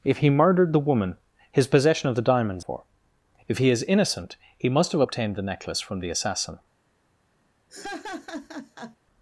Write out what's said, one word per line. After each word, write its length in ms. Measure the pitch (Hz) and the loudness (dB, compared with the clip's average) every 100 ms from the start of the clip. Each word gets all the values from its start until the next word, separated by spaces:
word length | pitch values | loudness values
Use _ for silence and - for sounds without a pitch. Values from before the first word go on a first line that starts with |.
If 140 | - 131 | 0 2
he 140 | 147 | 4
murdered 420 | 139 170 185 180 | 6 4 4 4
the 140 | 156 143 | 2 2
woman 300 | 127 92 90 _ _ _ | 0 0 -6 _ _ _
his 160 | 143 131 | 0 4
possession 420 | 147 147 160 143 | 4 4 2 -2
of 60 | |
the 80 | 120 | 0
diamonds 420 | 117 127 110 92 | 2 2 0 -4
for: 220 | - - _ _ _ _ _ _ - | -10 -12 _ _ _ _ _ _ -8
if 120 | 113 | 2
he 120 | 131 | 2
is 140 | 117 | 2
innocent 520 | - 196 185 - 90 - _ _ | 2 2 2 -4 -10 -18 _ _
he 100 | 131 | 0
must 240 | 135 180 | 2 2
have 100 | 165 | 0
obtained 360 | 123 - 110 98 | 0 0 -4 -4
the 60 | |
necklace 400 | 98 90 - 80 | -6 -8 -8 -8
from 180 | - 95 | -8 -8
the 100 | 87 | -6
assassin. 500 | 82 107 92 - 82 _ _ _ _ _ _ _ _ _ _ _ - 403 381 - 370 - 320 - 311 - - 233 _ _ _ | -4 -4 -6 -8 -12 _ _ _ _ _ _ _ _ _ _ _ -16 -12 -12 -10 -12 -12 -14 -14 -16 -16 -18 -18 _ _ _